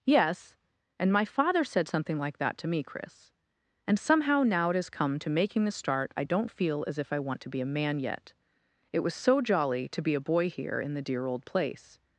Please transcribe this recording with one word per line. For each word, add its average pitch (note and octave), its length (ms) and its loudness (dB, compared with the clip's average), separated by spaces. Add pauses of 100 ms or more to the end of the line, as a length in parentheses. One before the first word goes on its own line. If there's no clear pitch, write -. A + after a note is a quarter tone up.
"Yes, F3+ 520 2 (400)
and F#3+ 160 2
my G#3 120 4
father E4 380 2
said F3 240 0
something D#3+ 300 -2
like C#3+ 220 -4
that C3+ 180 0
to - 100 -6
me, E3 140 0
Chris; - 500 -12 (540)
and G#3 140 2
somehow C#4+ 420 4
now F3 300 2
it F3+ 40 0
has F3+ 140 -2
come C#3+ 300 -2
to - 100 -4
making G3+ 360 0
the G#3 60 -2
start C3+ 460 -4
I D3 60 -2
don't F#3+ 280 -2
feel D3+ 380 -2
as C#3+ 100 -4
if C#3+ 140 -4
I D3 80 0
want C3+ 220 -6
to C3 80 -10
be C3+ 100 -4
a C3+ 160 -2
man D3 240 0
yet. - 320 -6 (640)
It E3+ 60 2
was E3+ 140 0
so C4 280 2
jolly C#3 480 0
to - 120 -6
be D3+ 120 0
a C#3 120 -2
boy E3+ 240 0
here A#2+ 300 -6
in C#3+ 160 -4
the C#3+ 80 -4
dear C3 280 -4
old B2+ 180 -6
place. - 560 -6 (180)